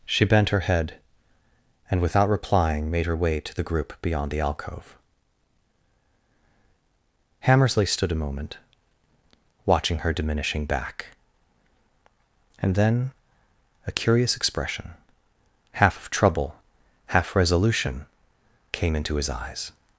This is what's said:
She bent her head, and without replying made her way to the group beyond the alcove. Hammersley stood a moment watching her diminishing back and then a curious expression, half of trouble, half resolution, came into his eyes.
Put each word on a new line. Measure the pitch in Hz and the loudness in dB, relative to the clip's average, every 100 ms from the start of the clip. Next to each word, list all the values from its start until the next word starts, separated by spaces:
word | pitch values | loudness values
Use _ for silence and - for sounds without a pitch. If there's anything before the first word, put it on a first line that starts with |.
She | - - | -6 0
bent | 101 107 101 | 4 4 4
her | 101 | 0
head, | 92 87 80 - _ _ _ _ _ _ _ _ _ | 0 0 -2 -8 _ _ _ _ _ _ _ _ _
and | 92 | 0
without | 87 101 101 | 2 2 2
replying | 101 - 98 82 76 78 | 0 2 2 2 0 -2
made | 85 82 | -2 -2
her | 82 | 0
way | 85 78 | 0 -2
to | - | -4
the | - | -8
group | 82 80 73 - | -4 -4 -4 -6
beyond | 87 78 73 | -4 -4 -4
the | 76 | -2
alcove. | 73 73 - 82 - - _ _ _ _ _ _ _ _ _ _ _ _ _ _ _ _ _ _ _ _ _ _ _ _ | -2 -4 -10 -12 -16 -20 _ _ _ _ _ _ _ _ _ _ _ _ _ _ _ _ _ _ _ _ _ _ _ _
Hammersley | - 131 131 - 95 | 4 6 6 2 0
stood | - 90 | 0 -2
a | 82 | -2
moment | 73 69 76 - _ _ _ _ _ _ _ _ _ _ - | -4 -6 -8 -12 _ _ _ _ _ _ _ _ _ _ 0
watching | 82 - 82 | 0 0 -2
her | 85 | -2
diminishing | 76 78 76 - 76 73 | -2 -2 -2 -4 -4 -4
back | 69 - - - - _ _ _ _ _ _ _ _ _ _ _ _ _ _ | -4 -6 -12 -18 -20 _ _ _ _ _ _ _ _ _ _ _ _ _ _
and | 98 95 | 0 2
then | 107 120 131 _ _ _ _ _ _ _ - | 2 2 -2 _ _ _ _ _ _ _ -8
a | |
curious | - - 117 123 - | -2 2 2 2 -2
expression, | - - - - - - _ _ _ _ _ _ _ | -4 -4 -6 -8 -12 -20 _ _ _ _ _ _ _
half | - 98 - | 2 2 2
of | - | -8
trouble, | - 101 78 71 - _ _ _ _ - | 2 2 2 -6 -8 _ _ _ _ 0
half | 92 - 98 | 0 2 2
resolution, | 87 87 110 113 82 65 76 _ _ _ _ _ _ | 4 4 2 0 -4 -6 -12 _ _ _ _ _ _
came | - 85 78 | -4 -2 -2
into | 76 73 | -2 -2
his | 71 | -2
eyes. | 64 - - - _ _ | -6 -10 -10 -12 _ _